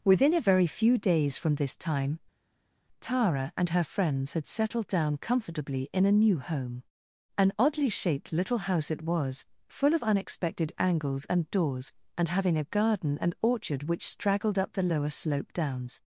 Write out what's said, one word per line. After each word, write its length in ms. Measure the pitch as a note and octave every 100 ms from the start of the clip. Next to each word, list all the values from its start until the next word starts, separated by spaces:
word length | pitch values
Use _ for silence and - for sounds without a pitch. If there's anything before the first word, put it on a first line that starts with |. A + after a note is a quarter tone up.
Within 300 | G3+ F#3+ C#4
a 80 | E4+
very 240 | G#3 F#3
few 320 | F3 - A3 B3
days 400 | - E3+ C#3+ -
from 180 | D#3+
this 220 | D3 C#3 -
time, 420 | E3 C#3+ C3+ D#3 - _ _ _ _ _ _ _
Tara 520 | - B3+ G#3 C#3 C3+ -
and 120 | F3
her 120 | F3
friends 520 | E3 - E3+ C3+ C3+
had 120 | E3 -
settled 400 | - A3 A#3 G#3
down 320 | F3+ D3+ D3
comfortably 720 | - B3 - D#3 C#3+ C3+ C3
in 140 | F#3+ G3
a 60 |
new 260 | G#3 A3 E3
home. 460 | - D3+ B2 B2 _ _ _ _ _ -
An 160 | G3 -
oddly 300 | C#4 D4 C#4
shaped 420 | - F#3 C#3+ -
little 280 | D#3+ D#3+ A#3+
house 320 | F3+ F3 D3+
it 120 | D#3
was, 440 | D#3+ E3+ C3+ C3 - - _
full 240 | - C#4+
of 100 | D#4
unexpected 720 | A3 G3+ - - E3 - D#3+ -
angles 460 | F#3 E3+ C#3+ C3+ -
and 200 | F3+ D#3+
doors, 440 | G3 D#3 B2+ C3 - - -
and 100 | D#3+
having 300 | F3+ F#3 D#3
a 100 | D3
garden 500 | G#3 A3 G#3+ D3 C#3+
and 140 | F3 -
orchard 440 | A#3 B3 - C#3
which 220 | D3 E3+ -
straggled 520 | - G#3 G3+ A3 F#3+
up 160 | F#3
the 80 | -
lower 280 | F#3 D#3 D3
slope 440 | - D#3 C#3+ -
Downs. 480 | - D3 B2+ B2 - _